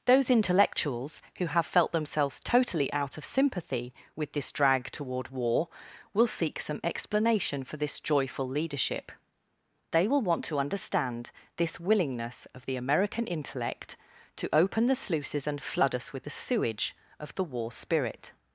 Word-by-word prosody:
Those 260 Hz, +1 st, +6 dB
intellectuals 180 Hz, -, +3 dB, 0.2 s
who 180 Hz, -, 0 dB
have 165 Hz, +1 st, +2 dB
felt 175 Hz, -2 st, +3 dB
themselves 150 Hz, -3 st, -1 dB
totally 240 Hz, -, +2 dB
out 145 Hz, +1 st, -2 dB
of 150 Hz, -, -4 dB
sympathy 180 Hz, -, 0 dB, 0.2 s
with 150 Hz, -2 st, -5 dB
this 145 Hz, -2 st, 0 dB
drag 135 Hz, -2 st, +3 dB
toward 130 Hz, -3 st, -5 dB
war 130 Hz, +5 st, 0 dB, 0.4 s
will 230 Hz, +4 st, +5 dB
seek 165 Hz, -8 st, 0 dB
some 150 Hz, -, -2 dB
explanation 210 Hz, -5 st, +1 dB
for 140 Hz, +4 st, -9 dB
this 150 Hz, -1 st, -1 dB
joyful 135 Hz, -3 st, 0 dB
leadership. 145 Hz, 0 st, -1 dB, 0.8 s
They 165 Hz, +4 st, +4 dB
will 280 Hz, +2 st, +3 dB
want 170 Hz, -4 st, +1 dB
to 150 Hz, -, -2 dB
understand 135 Hz, -6 st, -1 dB, 0.3 s
this 170 Hz, 0 st, 0 dB
willingness 145 Hz, -, 0 dB
of 125 Hz, -, -14 dB
the 130 Hz, 0 st, -3 dB
American 190 Hz, -, +1 dB
intellect 140 Hz, -7 st, -4 dB, 0.4 s
to -, -, -2 dB
open 195 Hz, +9 st, +4 dB
the 265 Hz, -, +4 dB
sluices 150 Hz, -, -1 dB
and 145 Hz, -1 st, -3 dB
flood 135 Hz, -2 st, +1 dB
us 125 Hz, -, -3 dB
with 135 Hz, -, -8 dB
the 145 Hz, -, -3 dB
sewage 115 Hz, -, 0 dB, 0.2 s
of 150 Hz, -, -10 dB
the 190 Hz, -, +1 dB
war 120 Hz, -7 st, -5 dB
spirit. 140 Hz, -3 st, -1 dB
150 Hz, 155 wpm, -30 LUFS, 135-180 Hz, 0.8 s, Those